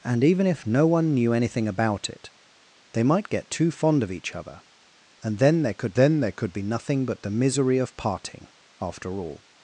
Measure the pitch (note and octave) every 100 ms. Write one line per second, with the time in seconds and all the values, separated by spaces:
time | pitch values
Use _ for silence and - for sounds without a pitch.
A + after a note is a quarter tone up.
0 | A#2+ A#2+ C#3+ F#3 F#3+ D#3 G#2 B2 D#3+ E3
1 | D#3+ C3+ A#2 A#2 A#2+ B2 G#2+ F#2+ A2+ G2+
2 | - - - _ _ _ _ _ _ A#2
3 | A#2+ F3+ G#3 G2+ - - E3 - D#3 D3+
4 | G2+ F2+ - E2+ C#2+ D2 _ _ _ _
5 | _ _ A2+ G#2 C3+ E3 C3+ G2 A#2 B2
6 | C#3 D#3 A2+ - G#2 G2+ G2 A2+ - C#3
7 | B2 G2 G2+ G#2+ C3+ C3 C3 C3 B2+ -
8 | A2 F#2 - - - _ _ _ F2+ -
9 | F#2 G2 E2+ C#2+ _ _